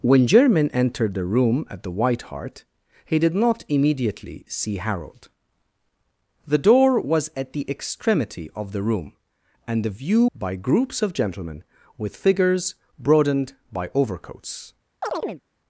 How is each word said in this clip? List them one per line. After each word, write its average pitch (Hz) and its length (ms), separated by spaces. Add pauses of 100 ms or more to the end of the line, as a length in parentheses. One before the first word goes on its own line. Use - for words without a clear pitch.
When 131 240
Jermyn 180 480
entered 123 400
the 90 120
room 120 440
at 95 140
the 92 80
White 117 320
Hart 76 420 (400)
he 160 140
did 165 160
not 226 320
immediately 139 800
see - 300
Harold. 92 520 (1160)
The 147 100
door 254 420
was 156 360
at 135 180
the 147 160
extremity 135 880
of 101 160
the 101 100
room, 101 320 (540)
and 113 180
the 107 60
view 165 440
by 95 200
groups 139 460
of 202 120
gentlemen 90 500 (340)
with 104 200
figures 185 580 (240)
broadened 139 540 (200)
by 90 220
overcoats. - 760 (960)